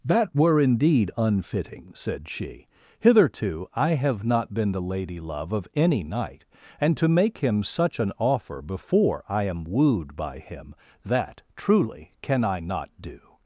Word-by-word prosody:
"That 220 -9 +2
were 155 +1 +5
indeed 130 - +4
unfitting," 110 -5 -2
said 75 +2 -7
she. - - -9 0.3
"Hitherto 115 - +4
I 145 +7 +1
have 130 -7 -1
not 115 -1 0
been 110 -3 0
the 95 -1 -3
lady 90 -1 -5
love 80 +2 -7
of 105 -5 -3
any 150 - +3
knight, 75 - -6 0.3
and 155 +2 +2
to 165 - +3
make 180 +7 +3
him 110 -8 +1
such 170 - -1
an 105 -4 0
offer 125 - -1
before 95 - 0
I 105 +1 0
am 90 -4 -4
wooed 95 - +1
by - - -7
him, - - -15 0.3
that, - - -2
truly, - - 0
can 130 -3 0
I 95 -4 -1
not 90 +2 -6
do." - - -13
110 Hz, 160 wpm, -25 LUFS, 95-150 Hz, 0.3 s, were